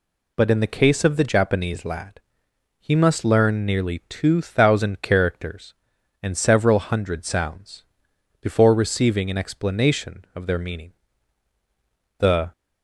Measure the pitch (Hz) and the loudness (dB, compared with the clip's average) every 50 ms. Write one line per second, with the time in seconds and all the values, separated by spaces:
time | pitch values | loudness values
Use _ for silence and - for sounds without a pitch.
0 | _ _ _ _ _ _ _ - 113 107 113 110 107 - - - 139 135 143 - | _ _ _ _ _ _ _ -2 2 2 2 0 0 -4 0 2 2 2 2 2
1 | - 160 147 147 151 - - 101 95 - 98 95 87 87 87 85 - 85 80 73 | 0 0 0 0 -2 0 2 0 2 0 -2 -4 -4 -6 -8 -8 -8 -10 -10 -10
2 | - 101 _ - _ _ _ _ _ _ _ _ _ _ _ _ _ - 151 156 | -12 -16 _ -20 _ _ _ _ _ _ _ _ _ _ _ _ _ -2 0 2
3 | 165 165 156 - - 113 110 110 110 107 107 107 104 101 98 95 92 90 87 87 | 2 2 2 0 0 2 2 4 2 2 0 -2 -2 -2 -2 -2 -2 -4 -6 -8
4 | _ _ - - - 151 165 175 156 - _ - 113 107 107 104 110 104 98 - | _ _ -10 -2 0 0 0 0 -2 -4 _ 4 4 4 4 2 0 -4 -6 -8
5 | - - 101 95 90 87 - _ - 80 - 95 - - _ _ _ _ _ _ | 0 2 2 2 2 0 -2 _ -12 -12 -12 -14 -20 -20 _ _ _ _ _ _
6 | _ _ _ _ - 98 90 - - - 113 110 107 117 110 101 - - 120 110 | _ _ _ _ -8 -8 -6 -2 2 2 2 4 4 4 2 2 0 -2 -6 -4
7 | 101 92 87 80 - - - 90 82 78 85 95 101 - - - _ _ _ _ | -4 -6 -8 -10 -8 -4 -4 -4 -4 -4 -8 -14 -20 -20 -20 -20 _ _ _ _
8 | _ _ _ _ _ _ _ _ _ 107 - - 113 113 113 110 110 - - - | _ _ _ _ _ _ _ _ _ -6 2 4 4 6 6 2 0 -4 -2 0
9 | 127 120 104 101 95 95 95 95 92 - - _ - 98 95 101 123 147 143 - | 0 0 0 -2 -4 -4 -6 -6 -8 -8 -10 _ -6 -4 -2 0 0 0 -2 -2
10 | - - 80 - _ _ _ 92 90 90 90 87 87 90 87 82 80 90 _ _ | -8 -14 -18 -20 _ _ _ -10 -6 -4 -4 -4 -6 -8 -10 -12 -14 -20 _ _
11 | _ _ _ _ _ _ _ _ _ _ _ _ _ _ _ _ _ _ _ _ | _ _ _ _ _ _ _ _ _ _ _ _ _ _ _ _ _ _ _ _
12 | _ _ _ _ 101 92 87 85 80 82 _ _ _ _ _ _ | _ _ _ _ 0 2 2 0 -2 -6 _ _ _ _ _ _